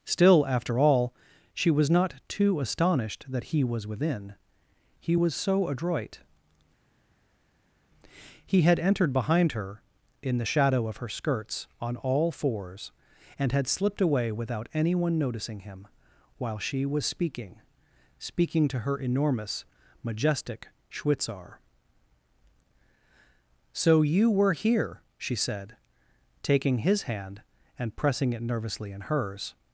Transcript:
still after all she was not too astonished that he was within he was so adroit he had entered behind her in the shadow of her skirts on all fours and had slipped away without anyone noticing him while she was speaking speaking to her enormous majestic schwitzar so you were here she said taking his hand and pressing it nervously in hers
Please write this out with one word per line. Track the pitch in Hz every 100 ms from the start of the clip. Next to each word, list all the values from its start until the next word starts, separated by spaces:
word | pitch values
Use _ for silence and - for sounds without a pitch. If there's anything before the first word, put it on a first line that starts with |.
still | - - 180 175 135
after | 127 - 120
all | 151 131 123 _ _ _ _
she | - 175
was | 147 143
not | 170 180 - _
too | - 202 170
astonished | 131 - 175 156 110 - -
that | 127
he | - 156
was | 127 117 104
within | 104 156 110 98 101 _ _ _ _ _ _
he | -
was | 170 170
so | - - 196 165
adroit | 127 170 151 104 - _ _ _ _ _ _ _ _ _ _ _ _ _ _ _ _ _ _ - - - -
he | - 190
had | 160 170
entered | 175 208 165
behind | 131 107 170 170
her | 117 95 104 _ _ _ _
in | 135 123
the |
shadow | 113 151 139 127 113
of | -
her | 117
skirts | - - 120 107 - - _
on | 120 120
all | 131 135 165
fours | - 143 107 92 95 - _ _ _ - -
and | 139
had | 139 135
slipped | - 202 202
away | 180 135 117
without | 107 117 110 117
anyone | 156 165 180 175 165
noticing | 135 117 - 107
him | 101 95 101 _ _ _ _ _
while | 120 107
she | - 135
was | 139 147 -
speaking | - 170 - 101 - _ _ _ _ _ _
speaking | - - 175 165 147
to | 127
her | 110 135
enormous | 131 127 147 120 107 - - _ _ _
majestic | 117 110 147 143 - 107 - _ _
schwitzar | - 147 147 - 95 87 - _ _ _ _ _ _ _ _ _ _ _ _ _ _ _ _ _ _ _ _ _
so | - 170 160
you | 151 175 226
were | 196 202
here | 156 214 233 98 - _ _
she | -
said | 123 - 104 98 - _ _ _ _ _ _
taking | - 139 139 123
his | 135 202
hand | - 107 98 101 _ _ _ -
and | 120 -
pressing | 147 127 131
it | 117
nervously | 117 117 110 - 104
in | 98
hers | 98 151 101 98 - _ _